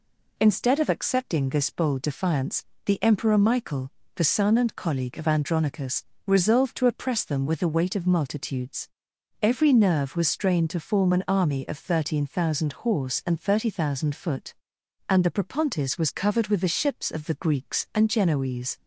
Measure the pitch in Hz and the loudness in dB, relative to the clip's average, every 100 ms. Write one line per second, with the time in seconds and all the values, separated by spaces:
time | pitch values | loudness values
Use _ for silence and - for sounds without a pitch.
0 | _ _ _ _ 220 - 240 285 302 170 | _ _ _ _ 2 4 0 2 2 0
1 | - 254 - 151 135 147 139 - 156 135 | -2 -4 0 0 0 0 -2 -2 0 0
2 | 151 - 180 147 131 - - - - 196 | -4 -2 0 0 -2 -6 -12 -8 -2 0
3 | 220 208 220 214 202 247 - 139 131 _ | 2 2 4 4 4 0 -2 -6 -6 _
4 | - - 165 - 202 226 240 - 170 135 | -18 -4 -2 0 2 2 0 -2 -4 -2
5 | 127 - 156 151 143 160 151 - 135 - | -4 -2 0 0 0 0 0 -4 -6 -6
6 | - - - 196 180 240 262 - 254 - | -10 -14 0 2 4 2 0 0 -2 0
7 | - 233 - 139 135 160 170 160 180 196 | -4 -4 -2 -2 -2 -2 0 0 0 -2
8 | 175 180 143 143 - 131 127 - - _ | 0 0 0 -6 -6 -6 -6 -10 -14 _
9 | _ _ _ _ 214 254 302 247 196 156 | _ _ _ _ -2 2 4 6 4 2
10 | 139 170 170 - 190 175 165 175 - 202 | 0 -2 -2 0 0 2 0 -4 -2 0
11 | 185 180 - 196 170 135 - 165 - 165 | 2 2 0 0 2 -2 -4 -10 -2 -2
12 | 151 151 143 - 165 151 151 - 240 175 | 0 -2 -2 -2 -2 0 -4 -2 -2 -2
13 | 131 - - 165 - 208 226 - 151 139 | -2 -6 -4 -2 0 0 0 -2 -2 -2
14 | 151 143 180 135 - _ _ _ _ _ | -2 -2 -4 -6 -8 _ _ _ _ _
15 | - 190 175 - 190 285 311 160 135 - | 0 2 2 -2 -4 -2 -2 -2 -4 -2
16 | 160 - 202 214 208 202 170 - 285 - | -4 -2 -2 -2 0 0 0 0 -4 -4
17 | - 160 151 147 160 143 - - - 220 | -8 -8 -6 -4 -2 -2 -4 -8 -4 0
18 | 220 233 180 143 131 123 123 - | 0 2 2 0 -2 -4 -8 -10